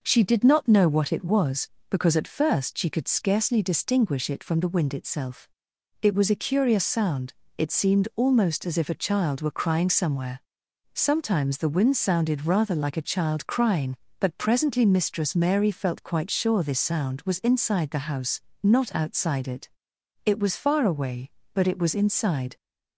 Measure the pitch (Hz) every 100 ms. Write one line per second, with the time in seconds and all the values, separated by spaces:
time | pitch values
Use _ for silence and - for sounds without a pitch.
0 | - 240 196 233 247 294 - 208 170 151
1 | 151 165 165 214 143 135 - - _ 165
2 | 175 156 - - 302 165 - - 160 170
3 | - - 196 208 - 233 190 170 - 254
4 | 226 135 - 139 - 165 175 180 147 143
5 | - 151 131 - - _ _ _ _ _
6 | 208 196 202 208 - 277 262 214 - 233
7 | 202 135 127 _ - - 156 - 196 202
8 | 190 - 262 254 185 160 180 160 156 160
9 | - 202 165 139 151 - 170 160 180 -
10 | 165 139 127 127 _ _ _ _ _ -
11 | - 311 254 170 139 139 156 160 233 269
12 | - 170 160 147 151 196 220 160 147 160
13 | - - 160 156 - - 240 175 131 127
14 | - - 185 - - 247 302 247 214 185
15 | - - 151 175 170 202 208 185 185 165
16 | - 165 160 - 226 220 147 131 - 156
17 | 135 131 190 180 240 247 - 196 151 143
18 | 151 135 131 - - - 196 247 247 160
19 | 156 - 170 135 131 123 - _ _ _
20 | _ _ - 202 202 - 285 302 226 147
21 | 131 123 131 - _ 196 185 180 170 208
22 | 202 - 208 143 123 - _ _ _